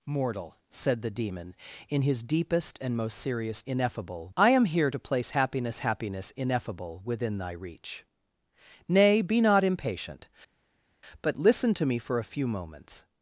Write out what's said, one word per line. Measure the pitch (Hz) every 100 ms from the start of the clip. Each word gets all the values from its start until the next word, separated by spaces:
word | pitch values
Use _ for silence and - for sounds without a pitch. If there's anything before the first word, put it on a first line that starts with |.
| -
"Mortal," | 143 127 101 82 _ _
said | - 143 120
the | 113
demon, | 107 107 92 87 - - - -
in | 143
his | 135 123
deepest | 117 160 170 170 - -
and | 127 117
most | 110 -
serious | 139 120 110 107
ineffable, | - 127 123 - 92 87 82
"I | 127 214
am | 262
here | 208 170 143
to | 127
place | - 131 120
happiness | 139 131 135 120 -
happiness | 123 107 107 95 -
ineffable | - 131 123 - 90 87 87
within | 104 117 117 101
thy | 90
reach. | 87 90 82 - - _ _ _ _ _ _ - - -
Nay, | 185 202 208
be | 180 226
not | 226 202
impatient: | 190 185 131 90 - 69 - _ - _ _ _ _ _ - -
but | 160 143
listen | 185 247 240
to | -
me | 143 120
for | - 120
a | 110
few | 143
moments. | 131 104 85 73 - - _ _